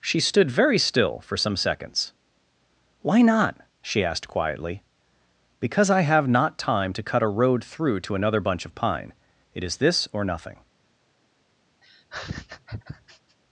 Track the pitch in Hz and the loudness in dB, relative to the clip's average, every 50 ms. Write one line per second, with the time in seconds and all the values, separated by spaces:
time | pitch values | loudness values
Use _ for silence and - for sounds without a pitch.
0 | - - - 165 135 - - 202 185 135 120 160 247 302 254 - - - - 127 | -4 0 0 0 0 2 4 4 4 4 2 2 2 4 2 2 0 2 2 2
1 | 104 76 57 58 - - 101 98 - 107 101 - - 95 78 - - - - - | 2 2 0 -6 -8 -8 -4 -2 -2 -2 -2 -2 -2 -2 -2 -4 -8 -8 -6 -6
2 | - - _ _ _ _ _ _ _ _ _ _ _ _ _ _ _ _ _ _ | -6 -6 _ _ _ _ _ _ _ _ _ _ _ _ _ _ _ _ _ _
3 | - 143 185 233 240 226 220 220 190 98 - - - _ _ _ _ - - 104 | -2 2 4 6 6 6 6 4 2 0 -2 -8 -20 _ _ _ _ -2 0 0
4 | 92 85 80 - - - - 92 80 78 71 - 78 85 95 101 _ _ _ _ | 0 0 -2 -6 -10 -6 -4 -2 -2 -2 -4 -4 -6 -8 -8 -10 _ _ _ _
5 | _ _ _ _ _ _ _ _ _ _ _ _ - 123 - 196 208 185 196 190 | _ _ _ _ _ _ _ _ _ _ _ _ -8 -2 0 2 2 4 2 2
6 | 170 143 156 156 143 127 120 123 147 160 - - - - 117 101 95 95 92 - | 2 4 2 2 4 4 4 4 2 2 -2 -6 -4 -2 0 0 0 -2 -4 -6
7 | 110 - - 123 117 107 101 107 123 131 127 120 - - - - 160 147 107 92 | -6 -2 0 0 0 2 2 2 2 2 2 0 -4 -10 -8 -4 -2 -2 -2 -2
8 | - - 104 95 101 110 107 107 90 101 92 85 - - _ - 117 110 85 62 | -4 -4 -2 0 0 0 0 0 0 0 -2 -2 -6 -12 _ -4 -2 -2 -2 -4
9 | 50 - - _ _ _ _ _ _ _ _ 90 90 87 - - 127 165 175 - | -6 -12 -18 _ _ _ _ _ _ _ _ -8 -8 -8 -2 2 2 2 2 0
10 | - - - 104 101 92 85 82 - - - - _ _ _ _ _ _ _ _ | -4 -4 -4 -4 -2 -2 -4 -6 -8 -16 -18 -18 _ _ _ _ _ _ _ _
11 | _ _ _ _ _ _ _ _ _ _ _ _ _ _ _ _ _ _ - _ | _ _ _ _ _ _ _ _ _ _ _ _ _ _ _ _ _ _ -20 _
12 | _ _ - - - - - - - _ - - _ - - - _ - - _ | _ _ -14 -14 -10 -10 -10 -12 -12 _ -20 -20 _ -12 -12 -12 _ -14 -16 _
13 | _ _ - _ _ _ _ _ _ _ | _ _ -20 _ _ _ _ _ _ _